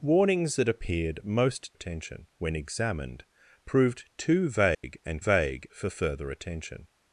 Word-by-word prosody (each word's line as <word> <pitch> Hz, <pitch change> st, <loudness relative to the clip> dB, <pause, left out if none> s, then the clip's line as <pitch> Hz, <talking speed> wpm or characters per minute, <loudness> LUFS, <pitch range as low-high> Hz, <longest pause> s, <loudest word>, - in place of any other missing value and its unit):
Warnings 175 Hz, 0 st, +5 dB
that 130 Hz, -3 st, +3 dB
appeared 85 Hz, -8 st, -1 dB
most 120 Hz, +5 st, 0 dB
attention, 85 Hz, -3 st, -10 dB
when 80 Hz, -2 st, -2 dB
examined, 75 Hz, -, -4 dB, 0.4 s
proved 130 Hz, -2 st, +3 dB
too 170 Hz, +2 st, +3 dB
vague 100 Hz, -, +2 dB
and 80 Hz, -2 st, -6 dB
vague 65 Hz, -4 st, +2 dB
for -, -, -5 dB
further 70 Hz, -1 st, -3 dB
attention. 80 Hz, +2 st, -10 dB
100 Hz, 125 wpm, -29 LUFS, 80-130 Hz, 0.4 s, Warnings